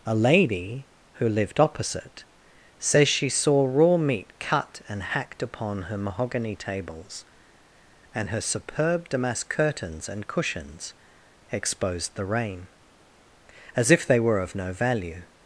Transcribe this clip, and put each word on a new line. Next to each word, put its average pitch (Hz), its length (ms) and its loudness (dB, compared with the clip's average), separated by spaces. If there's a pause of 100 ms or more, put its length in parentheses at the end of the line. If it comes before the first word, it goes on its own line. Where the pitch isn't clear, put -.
A 110 100 0
lady, 120 720 2 (260)
who 120 160 0
lived 107 300 0
opposite, - 640 0 (540)
says 147 280 6
she 139 220 0
saw 139 400 4
raw 160 280 6
meat 139 420 -2
cut - 500 -2
and 101 140 -6
hacked - 400 -4
upon 104 400 -6
her 101 140 -6
mahogany 110 580 -4
tables, 90 720 -10 (880)
and 110 160 -4
her 110 120 -4
superb 170 680 -2
damask 123 400 -4
curtains 113 600 -2
and 104 180 -8
cushions 78 680 -6 (580)
exposed 92 640 -4
the 101 100 -6
rain, 98 420 -4 (1080)
as 120 160 4
if - 160 6
they 123 120 6
were 113 200 2
of 92 160 -4
no 92 180 -4
value. 90 500 -2 (220)